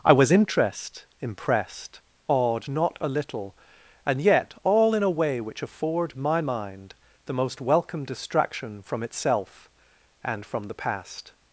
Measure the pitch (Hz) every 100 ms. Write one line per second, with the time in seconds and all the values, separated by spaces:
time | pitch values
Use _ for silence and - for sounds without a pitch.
0 | - 135 131 190 208 - 107 - - -
1 | - _ 123 101 - 117 95 - - -
2 | _ _ - 139 120 113 143 143 165 -
3 | 147 135 139 117 98 _ - _ - _
4 | - 135 180 151 - - 185 214 226 214
5 | 196 160 156 127 110 - 131 - 160 165
6 | 170 131 143 165 147 120 101 98 95 -
7 | _ _ - 127 131 - 127 147 - 160
8 | 135 127 - 160 - - 117 104 - 120
9 | 117 - 147 113 95 - - _ _ _
10 | _ _ - 107 101 117 104 - 127 101
11 | - - - _ _